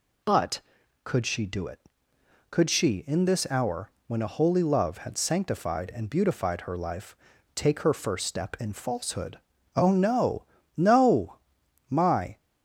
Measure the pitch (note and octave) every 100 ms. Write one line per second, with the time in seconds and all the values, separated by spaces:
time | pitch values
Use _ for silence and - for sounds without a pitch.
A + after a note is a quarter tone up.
0 | _ _ - F#3+ - - _ _ _ _
1 | - C3 A2+ - G2+ G2+ D#2 - _ _
2 | _ _ _ _ _ - E3 - D#3 F#2+
3 | - D#3 F#3 F#3 - C3 A#2 E2+ G#2 _
4 | _ A#2 A2 - D#3+ F3+ D#3+ C3+ E2+ F2
5 | - - - F3 F#3+ - E2+ E2 F#2 A2+
6 | G#2+ D#3+ G3 - F#2 F2 - F2 E2+ F2
7 | - - _ _ _ - D3 D3+ E3 C3+
8 | - F#2 - - F2 - G#2 G2+ - A#3+
9 | - - G2+ A2 _ _ _ - F3+ F#3+
10 | G3 B3 B2+ - _ _ _ - F#3+ B3
11 | B3+ C#3+ E2+ - _ _ _ _ _ C#3
12 | F3+ B2+ F#2 G#2+ _ _